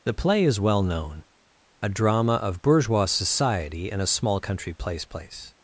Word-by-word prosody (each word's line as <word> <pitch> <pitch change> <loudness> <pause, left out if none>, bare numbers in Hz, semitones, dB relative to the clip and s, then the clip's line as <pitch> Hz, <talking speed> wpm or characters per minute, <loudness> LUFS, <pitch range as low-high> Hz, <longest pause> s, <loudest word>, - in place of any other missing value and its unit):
The - - -2
play 195 +2 +2
is 135 -9 +2
well 105 0 +2
known, 80 -4 -5 0.5
a 105 - -3
drama 110 +3 +2
of 100 -5 -6
bourgeois 125 -9 +4
society 95 - 0
in 100 -2 -4
a 95 - -3
small 100 0 +2
country 95 -2 -7
place 85 0 -7
place. - - -14
100 Hz, 170 wpm, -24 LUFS, 90-115 Hz, 0.5 s, bourgeois